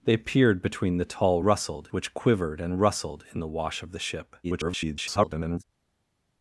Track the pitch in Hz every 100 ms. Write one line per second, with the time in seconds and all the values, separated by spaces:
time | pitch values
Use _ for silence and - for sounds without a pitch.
0 | - 113 - 135 123 92 95 - 95 87
1 | 87 - 95 87 95 101 - 73 - 95
2 | - - 127 107 82 78 85 90 101 -
3 | 80 73 - 90 80 80 80 - 87 92
4 | - 82 - - 87 87 85 90 80 73
5 | - - 76 78 82 87 - _ _ _
6 | _ _ _ _